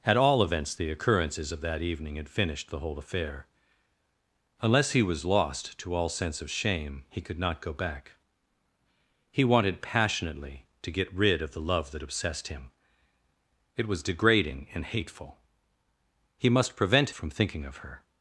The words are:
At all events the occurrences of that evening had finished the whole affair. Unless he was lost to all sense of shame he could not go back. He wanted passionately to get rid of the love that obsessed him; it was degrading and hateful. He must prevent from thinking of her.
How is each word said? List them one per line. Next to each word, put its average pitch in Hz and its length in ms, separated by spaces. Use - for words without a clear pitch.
At 107 140
all 135 240
events 82 320
the 82 160
occurrences 80 600
of 78 100
that 80 200
evening 78 340
had 73 140
finished 82 400
the 78 100
whole 76 180
affair. 73 480
Unless 123 300
he 123 120
was 85 220
lost 87 540
to 87 140
all 87 160
sense 85 320
of 76 80
shame 73 600
he - 120
could 82 160
not 85 240
go 82 120
back. 76 400
He 139 120
wanted 113 380
passionately 76 840
to - 100
get 92 220
rid 92 280
of 78 120
the 82 80
love 80 300
that 73 120
obsessed 78 440
him; 65 240
it 117 100
was 92 140
degrading 87 720
and 82 120
hateful. - 520
He 127 100
must 123 260
prevent 123 380
from 78 160
thinking 80 340
of 71 140
her. - 240